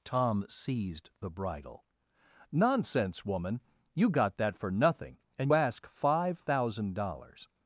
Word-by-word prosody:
Tom 120 -6 +1
seized 95 - -5
the 95 - -7
bridle. 85 -4 -8 0.7
"Nonsense, 90 +1 +2
woman. 100 +4 -3 0.3
You 225 +9 +4
got 120 - +2
that 105 -2 0
for 95 - -5
nothing, 115 - +2 0.2
and 135 +2 +1
ask 150 -7 +3
five 165 +4 +1
thousand 115 - -1
dollars. 100 -2 -7
110 Hz, 125 wpm, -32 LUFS, 95-145 Hz, 0.7 s, You